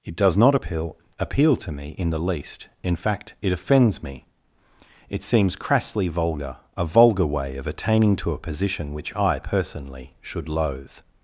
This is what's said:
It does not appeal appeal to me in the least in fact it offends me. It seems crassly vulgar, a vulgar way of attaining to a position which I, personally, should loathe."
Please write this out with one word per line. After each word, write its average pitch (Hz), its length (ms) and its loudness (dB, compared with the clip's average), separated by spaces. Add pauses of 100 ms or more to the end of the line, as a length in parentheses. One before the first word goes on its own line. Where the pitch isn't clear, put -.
It 85 120 -8
does 87 200 4
not 120 200 6
appeal 82 420 -4 (220)
appeal 139 400 2
to 82 160 -8
me 71 240 -8
in 87 120 0
the 80 140 -2
least 85 460 -6 (120)
in 90 140 0
fact - 460 -4
it 98 100 0
offends 117 500 2
me. 69 240 -12 (840)
It 98 120 -4
seems 101 360 2
crassly 107 500 0
vulgar, 80 480 -2 (220)
a 87 80 0
vulgar 98 400 6
way 69 320 -4
of 69 100 -6
attaining 107 500 2
to 85 140 -2
a 71 60 -4
position 80 560 -4
which 76 200 -10
I, 92 260 0
personally, 69 840 -6
should 78 260 -8
loathe." 73 520 -4 (240)